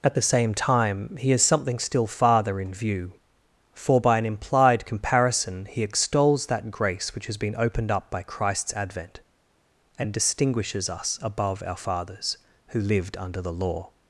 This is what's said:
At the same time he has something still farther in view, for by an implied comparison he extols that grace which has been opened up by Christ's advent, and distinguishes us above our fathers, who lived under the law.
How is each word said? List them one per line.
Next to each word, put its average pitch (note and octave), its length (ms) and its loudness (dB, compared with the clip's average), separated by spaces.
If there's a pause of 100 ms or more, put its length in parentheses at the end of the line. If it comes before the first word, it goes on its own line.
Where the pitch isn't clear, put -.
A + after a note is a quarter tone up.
At C#3+ 120 2
the A#2 80 0
same A#2 320 2
time A2+ 640 0
he C3 140 2
has B2 100 4
something C3+ 360 2
still A#2 300 -2
farther A2 520 4
in F#2 140 -6
view, F#2+ 460 -4 (540)
for C3 260 4
by A2+ 180 6
an A2+ 80 0
implied A#2+ 600 4
comparison A2+ 800 0
he A2+ 180 -4
extols C#3+ 640 2
that A2+ 260 -4
grace F#2+ 420 -2
which - 120 -8
has G#2+ 100 -6
been G#2+ 200 -4
opened A2+ 360 0
up G2 180 -2
by F2+ 120 -4
Christ's - 520 -4
advent, F#2 460 -8 (800)
and G#2+ 160 -4
distinguishes A#2 760 0
us - 320 -6
above G2+ 440 -4
our F2 140 -6
fathers, F2+ 600 -6 (300)
who A#2 120 -2
lived G2+ 380 0
under F#2 240 -6
the F2 120 -4
law. E2+ 360 -2 (200)